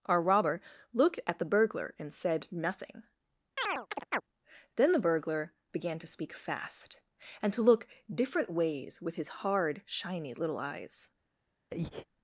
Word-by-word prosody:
Our 175 Hz, -2 st, +5 dB
robber 190 Hz, 0 st, +5 dB, 0.3 s
looked 310 Hz, -, +5 dB
at -, -, -1 dB
the -, -, 0 dB
burglar 215 Hz, +1 st, +3 dB
and 150 Hz, -1 st, -8 dB
said 165 Hz, -3 st, 0 dB
nothing. 185 Hz, +6 st, -4 dB, 1.7 s
Then -, -, +7 dB
the 325 Hz, -, +5 dB
burglar 160 Hz, -2 st, +1 dB, 0.2 s
began 165 Hz, -2 st, -3 dB
to 165 Hz, -, -8 dB
speak -, -, -4 dB
fast, -, -, -4 dB, 0.4 s
and 210 Hz, -1 st, +2 dB
to 230 Hz, -, +1 dB
look 225 Hz, -2 st, +8 dB, 0.3 s
different 260 Hz, -, +1 dB
ways 160 Hz, -5 st, -1 dB
with 165 Hz, -1 st, -5 dB
his 160 Hz, -1 st, -2 dB
hard, 195 Hz, -3 st, 0 dB
shiny 165 Hz, -9 st, -3 dB
little 160 Hz, +1 st, -2 dB
eyes. 140 Hz, 0 st, -5 dB
175 Hz, 130 wpm, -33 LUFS, 160-210 Hz, 1.7 s, look